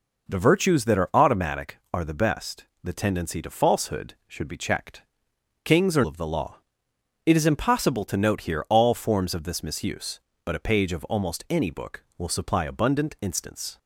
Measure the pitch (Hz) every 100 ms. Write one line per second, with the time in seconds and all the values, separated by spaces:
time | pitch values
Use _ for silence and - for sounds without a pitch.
0 | _ _ - 95 110 185 190 160 113 95
1 | 87 120 151 104 80 71 - - _ 92
2 | 78 76 110 - - - _ _ 90 -
3 | 101 90 85 82 - - 160 202 - 55
4 | 50 _ _ - 73 76 - 101 - -
5 | _ _ _ _ _ _ - 160 190 156
6 | 98 82 80 80 - - _ _ _ _
7 | _ _ - 160 156 147 - 180 - 113
8 | 98 98 107 104 - 78 - 110 120 117
9 | - 104 90 87 78 85 78 - 98 -
10 | - - _ _ - 80 - 107 95 85
11 | - 110 90 - - 170 98 69 55 -
12 | _ - 87 - - 98 76 67 117 143
13 | 151 - 98 - - - - -